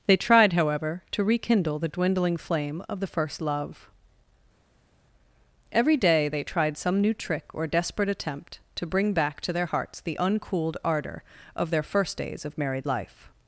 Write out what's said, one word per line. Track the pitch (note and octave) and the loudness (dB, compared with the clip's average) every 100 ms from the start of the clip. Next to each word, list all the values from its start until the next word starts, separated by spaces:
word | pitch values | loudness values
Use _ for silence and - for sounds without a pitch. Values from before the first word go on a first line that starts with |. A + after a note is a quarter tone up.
| - | 4
They | F#3+ | 2
tried, | - A#3 G#3 | 6 6 6
however, | F3 D3+ D3+ D#3 F3+ _ | 4 2 0 -2 -6 _
to | - | -2
rekindle | G3+ A3+ - A3+ D#3 D3+ | 0 0 2 2 2 -2
the | D#3+ | -4
dwindling | F3+ F3+ F#3 F3+ E3+ | 0 0 2 0 -2
flame | - D#3+ D3 D#3 - | -2 -2 -2 -6 -8
of | F#3+ | -6
the | F#3 | -4
first | - D#3 - | -2 -4 -2
love. | D#3 D3 D3 - - _ _ _ _ _ _ _ _ _ _ _ _ _ _ _ _ _ _ | -2 -2 -4 -10 -20 _ _ _ _ _ _ _ _ _ _ _ _ _ _ _ _ _ _
Every | - B3+ D4+ | 2 4 4
day | F#3+ D#3+ D3 | 6 4 2
they | D3 | -2
tried | C#3+ F3 D#3 D3+ | -2 0 0 0
some | F3+ G3 | 0 2
new | G#3 | 2
trick | A3 - D3+ - | 0 -4 -4 -4
or | - D#3 | -6 0
desperate | E3 F3 - G3 | 0 -2 -2 -2
attempt | G3+ - D3+ F3 - _ | -2 -6 -8 -12 -20 _
to | - E3 | -10 -2
bring | F#3 G#3 | 0 2
back | F3 D3 - | 2 0 -2
to | - | -6
their | E3+ | -2
hearts | F3 C#3+ - - | -2 -2 -4 -8
the | - D3+ | -8 -2
uncooled | F#3 G#3+ - F3+ D#3+ D#3+ | 0 0 0 -2 -2 -2
ardor | E3+ D#3 D3 D#3+ - - - - | -2 -2 -4 -12 -14 -20 -14 -6
of | E3 | 0
their | D#3+ | 0
first | D3+ G3+ F#3 - | 2 0 0 -4
days | C#3 - D3 | -8 -6 -10
of | - | -4
married | C#3+ C3 C#3+ | -4 -2 -2
life. | A#2+ E2+ - - _ | -4 -4 -16 -20 _